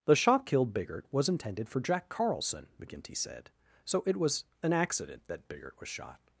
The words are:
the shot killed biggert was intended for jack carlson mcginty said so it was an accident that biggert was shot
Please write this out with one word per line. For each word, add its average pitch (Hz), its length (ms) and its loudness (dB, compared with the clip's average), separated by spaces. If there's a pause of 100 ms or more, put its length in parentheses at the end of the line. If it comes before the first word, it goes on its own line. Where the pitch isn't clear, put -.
the 151 100 10
shot 247 320 4
killed 131 260 2
biggert 87 400 -6
was 139 160 2
intended 110 400 -4
for - 100 -4
jack 180 300 -2
carlson 117 580 -4 (140)
mcginty - 360 -14
said - 360 -10 (320)
so 185 200 0
it 190 120 0
was 160 260 0 (180)
an 165 120 2
accident 87 560 -2
that 85 180 -8
biggert 71 320 -12
was - 100 -14
shot - 320 -12 (200)